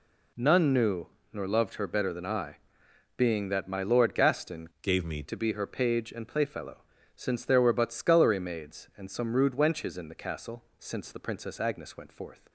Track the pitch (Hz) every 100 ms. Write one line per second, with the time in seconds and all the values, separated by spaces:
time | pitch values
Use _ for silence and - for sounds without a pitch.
0 | _ _ _ - 127 180 151 131 113 92
1 | 80 _ _ 104 95 110 110 - 98 104
2 | 98 85 90 107 76 73 _ _ _ _
3 | _ - 123 107 98 98 92 95 95 123
4 | 113 - 143 - - 82 82 _ - 92
5 | 80 76 73 104 113 104 101 - 123 117
6 | 113 117 113 151 147 - 69 - _ _
7 | _ _ - 120 - 131 120 113 117 -
8 | - 170 135 98 90 82 76 - - -
9 | 95 - 117 123 139 127 151 160 95 85
10 | 78 - 92 80 - 117 _ _ - 110
11 | - - - 98 98 - 113 110 78 -
12 | 76 - 90 - _